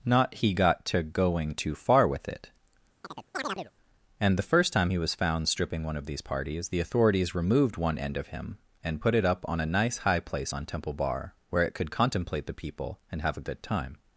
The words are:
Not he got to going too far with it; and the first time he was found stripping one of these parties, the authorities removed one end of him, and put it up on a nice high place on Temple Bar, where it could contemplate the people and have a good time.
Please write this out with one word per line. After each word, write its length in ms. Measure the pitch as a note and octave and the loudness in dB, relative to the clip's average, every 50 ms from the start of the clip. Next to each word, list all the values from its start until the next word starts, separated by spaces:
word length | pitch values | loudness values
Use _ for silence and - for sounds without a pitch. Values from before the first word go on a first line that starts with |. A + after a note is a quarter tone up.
| - | 2
Not 320 | B2 B2 B2+ B2+ - - | 4 4 4 4 2 0
he 180 | - - G#2+ F#2 | 0 2 2 4
got 300 | F#2 F#2 F2 - - - | 6 6 6 4 4 -2
to 180 | - - F2+ D#2+ | 0 0 0 0
going 500 | D#2 D#2 - F#2 F2+ F2 E2+ D#2 D#2 D2+ | 0 0 2 2 4 2 2 -2 -2 -4
too 220 | - - D#2+ D2 | -4 -4 -4 -4
far 320 | - - - B2 C#3 A#2+ | -4 2 4 6 6 6
with 200 | D#2 C#2 C#2 - | 4 0 -4 -6
it; 220 | - - - - - _ _ _ _ _ _ _ _ _ _ - - - - - _ - - - C4 F#3+ - - G#2 _ _ _ _ _ _ _ _ _ _ | -10 -12 -12 -16 -20 _ _ _ _ _ _ _ _ _ _ -16 -14 -14 -14 -14 _ -10 -8 -6 -6 -6 -6 -8 -12 _ _ _ _ _ _ _ _ _ _
and 180 | G#2+ G2 F#2+ F2+ | 2 2 2 2
the 40 | |
first 300 | - - - E3+ F3 - | 2 4 4 4 4 4
time 180 | - G#2+ F2+ | 2 2 2
he 120 | F2 F#2 F2 | 2 2 0
was 160 | E2 D#2+ - | 0 -2 -2
found 320 | - F#2 E2 D#2+ E2 D#2+ | -2 0 0 0 0 0
stripping 360 | - - - F2+ - - D#2+ D#2+ | -2 -2 -2 -2 -4 -2 -6 -4
one 120 | D#2+ D#2 | -4 -6
of 100 | D2 C#2+ | -6 -6
these 160 | D#2 C#2+ C#2 | -6 -8 -8
parties, 460 | - - - C#2 C#2 C#2+ D2+ E2 E2+ | -6 -6 -6 -4 -4 -4 -6 -6 -6
the 120 | - - F2 | -4 -2 -2
authorities 540 | E2 - - A#2+ A2+ A2 G2 F#2+ F2+ E2 - | -2 0 2 4 4 6 6 4 0 0 0
removed 420 | F2 E2+ F2+ A2+ C#3 C#3+ A#2 - | -2 0 2 4 4 4 2 0
one 220 | E2 E2 E2 D#2 | -2 -2 -2 -2
end 180 | - C#2 C#2+ C#2 | -2 -4 -4 -4
of 100 | C#2 - | -6 -8
him, 320 | - - C#2 - - G2+ - _ _ _ _ - | -8 -10 -10 -10 -10 -12 -14 _ _ _ _ -6
and 180 | E2 D#2+ D2+ | -4 -4 0
put 160 | - A#2 A2 | 0 2 2
it 80 | A2+ F#2 | 4 4
up 220 | F2+ F2+ - - | 2 0 0 -2
on 160 | - E2 E2 | -4 -2 -2
a 40 | D#2 | 0
nice 320 | D#2+ E2+ G2 A2 A#2+ - | 0 0 0 0 0 -4
high 220 | - - G2+ F2+ E2+ | -2 0 0 0 0
place 340 | - - - C#2+ C2+ - | -2 -4 -6 -6 -4 -6
on 140 | C#2+ C#2+ D2 | -6 -8 -8
Temple 280 | - - D#2+ - D#2 C#2+ | -6 -8 -6 -6 -6 -4
Bar, 400 | D2+ D2+ C2+ B1+ C2 - - _ _ _ _ | -2 -2 -2 -2 -4 -6 -12 _ _ _ _
where 120 | - F2 | 0 0
it 120 | E2+ - - | 0 0 0
could 180 | - F2+ D#2 | -4 -6 -4
contemplate 540 | - - A#2 B2+ - G2 E2+ - - D2+ C#2 | 2 0 0 2 2 -2 -2 -2 -4 -4 -4
the 140 | - - - | -6 -10 -8
people 380 | - D2 - - C2+ C2 - _ _ _ | -10 -10 -8 -6 -8 -8 -8 _ _ _
and 100 | - D#2 | -8 -2
have 140 | D#2 D#2 C#2+ | -2 -2 -2
a 100 | - C2+ | -2 -8
good 160 | - C#2 - | -8 -8 -8
time. 360 | - - A2 F2+ C2 C2 D2+ - _ _ _ | -4 -4 -4 -4 -4 -6 -12 -18 _ _ _